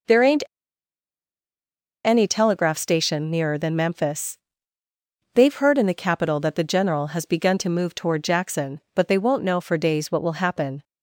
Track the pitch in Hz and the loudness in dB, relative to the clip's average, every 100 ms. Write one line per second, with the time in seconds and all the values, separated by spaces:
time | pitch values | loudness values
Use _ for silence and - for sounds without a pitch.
0 | - 226 262 294 - _ _ _ _ _ | 4 4 6 2 -2 _ _ _ _ _
1 | _ _ _ _ _ _ _ _ _ _ | _ _ _ _ _ _ _ _ _ _
2 | 220 233 202 - 220 185 165 156 - 165 | 2 2 2 2 0 2 0 -2 0 0
3 | - 151 156 165 156 147 160 160 165 - | 0 -4 -2 -2 -2 -2 -2 0 -2 -2
4 | 147 151 - - _ _ _ _ _ _ | -4 -4 -10 -14 _ _ _ _ _ _
5 | _ _ _ 240 277 - 285 285 202 180 | _ _ _ 4 4 4 2 4 2 0
6 | 190 170 160 147 156 165 160 185 196 151 | -2 0 0 0 -2 -2 -2 0 0 -2
7 | 147 165 - 165 185 185 180 170 175 - | -4 -6 -4 0 0 0 -2 -2 -4 -4
8 | 175 160 151 175 185 - 139 143 _ - | -4 -2 -2 -2 -2 -6 -6 -10 _ -2
9 | 180 196 226 269 185 180 - 165 165 156 | 0 0 2 0 0 -4 -2 -2 0 0
10 | 156 160 165 156 185 - 143 139 _ _ | -2 -4 -4 -2 -4 -2 -6 -8 _ _